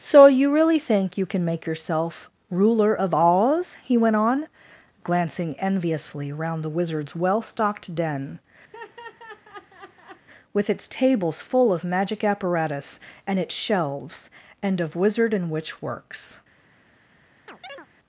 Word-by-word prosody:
So 285 -2 +11
you 275 0 +7
really 315 +2 +4
think 200 - 0
you 190 -2 -2
can 180 0 -2
make 165 0 -4
yourself 160 0 -4 0.2
Ruler 210 +3 +3
of 190 -4 -2
Oz?" 205 - +3
he 250 -2 +2
went 225 -1 +4
on, 240 +8 +2 0.6
glancing 175 -3 -2
enviously 160 -7 -3
round 160 +1 -5
the 155 - -5
wizard's 160 -2 -4
well 185 +5 +1
stocked 210 -4 -4
den, 145 -5 -4 2.2
with 205 +1 +1
its 205 - -4
tables 210 - 0
full 255 -3 +3
of 175 -1 -2
magic 195 +4 -2
apparatus 175 -9 -2 0.3
and 195 -1 -1
its 175 - -3
shelves 160 -10 -3 0.3
and 190 -3 -1
of 160 -2 -5
wizard 215 +5 +2
and 175 -5 -3
witch 155 0 -7
works. - - -10
185 Hz, 125 wpm, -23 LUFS, 165-215 Hz, 2.2 s, So